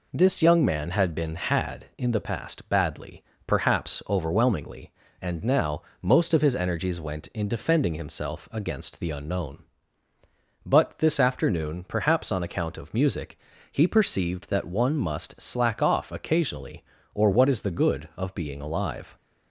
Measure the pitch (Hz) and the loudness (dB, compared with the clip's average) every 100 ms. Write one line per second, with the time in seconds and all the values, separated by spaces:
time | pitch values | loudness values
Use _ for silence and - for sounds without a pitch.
0 | _ 131 185 - 165 170 113 76 78 92 | _ 2 2 6 6 6 4 2 -2 0
1 | 92 80 80 80 - 139 78 65 - - | 0 0 -4 -4 -2 -2 -2 -8 -16 -4
2 | 123 113 - 87 - - - 98 85 76 | -2 0 -2 -6 -6 -10 0 2 2 -2
3 | - - _ _ - - 135 104 - - | -14 -18 _ _ 0 2 2 0 -2 -8
4 | - 98 80 90 123 85 71 62 69 _ | -2 -2 2 2 2 0 -4 -12 -14 _
5 | _ _ 92 85 107 135 76 76 _ _ | _ _ -6 -4 0 0 0 -4 _ _
6 | 90 139 170 151 143 117 90 85 92 87 | 4 4 4 4 4 2 0 0 -2 -2
7 | 76 76 - 110 104 113 - 165 98 76 | -4 -6 -8 -4 -2 -2 2 2 2 -2
8 | 76 - 73 76 - 113 101 69 - - | -6 -6 -6 -6 -8 -6 -4 -4 -6 -4
9 | 85 71 73 90 73 69 - _ _ _ | -4 -4 -4 -4 -4 -10 -20 _ _ _
10 | _ _ _ _ _ _ 92 139 156 - | _ _ _ _ _ _ 4 4 4 0
11 | 156 - 127 - 151 87 76 85 87 113 | 0 4 2 2 0 0 -2 -6 -4 -2
12 | 147 160 - 95 87 - 82 78 69 110 | 0 0 0 -4 -2 -2 -4 -6 -4 2
13 | 143 82 - - _ - _ - 175 220 | 2 0 -8 -14 _ -20 _ 0 2 4
14 | 202 - 87 90 - 98 - 92 127 156 | 2 0 -2 -4 -2 -4 -2 0 0 0
15 | 85 76 - - - 123 120 107 156 156 | -2 -2 -6 -6 -4 0 0 2 0 0
16 | - - - 170 147 71 65 64 _ _ | -2 -10 -2 0 0 -4 -10 -14 _ _
17 | _ - 104 95 131 123 101 85 156 71 | _ 2 4 6 4 2 -2 0 0 0
18 | - - 92 - 73 71 76 85 92 60 | -6 -6 -6 -4 -6 -6 -4 -2 -2 -6
19 | - - _ _ _ | -12 -20 _ _ _